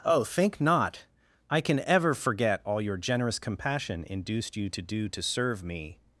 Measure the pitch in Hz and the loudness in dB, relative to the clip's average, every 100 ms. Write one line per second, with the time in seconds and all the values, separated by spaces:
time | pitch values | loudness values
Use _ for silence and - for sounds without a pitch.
0 | - 160 - - 202 - 151 170 101 - | 4 2 2 2 2 4 4 4 2 -4
1 | - _ _ _ _ 151 156 139 - 180 | -20 _ _ _ _ 0 2 0 4 4
2 | 165 139 - 107 113 98 98 104 104 95 | 4 2 0 2 2 2 0 -2 0 -2
3 | 104 123 120 - - 101 143 143 - 85 | 0 2 2 -2 -4 -4 -2 -2 -4 -6
4 | 80 98 90 110 - 107 101 - 90 107 | -4 -6 -4 -4 -4 -6 -6 -6 -6 -4
5 | 107 - - - 123 104 87 85 78 90 | -4 -4 -4 -2 -2 -4 -6 -8 -10 -14
6 | _ _ | _ _